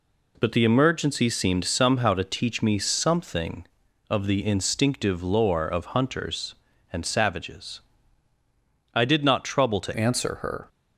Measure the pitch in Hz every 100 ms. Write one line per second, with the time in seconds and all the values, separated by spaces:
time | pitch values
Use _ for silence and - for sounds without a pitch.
0 | _ _ _ - 113 120 113 120 160 160
1 | 147 - 120 - 95 90 - - 127 131
2 | 120 92 92 - 123 - 110 104 - -
3 | 160 170 - 85 85 90 - _ _ _
4 | _ 107 101 98 107 101 - - 139 135
5 | 104 87 90 107 110 82 80 87 - 123
6 | 131 - 82 - - - _ _ _ 87
7 | - 117 107 87 - - - - _ _
8 | _ _ _ _ _ _ _ _ _ 117
9 | 123 156 143 120 - - 127 101 - 113
10 | 113 123 - - - - - _ _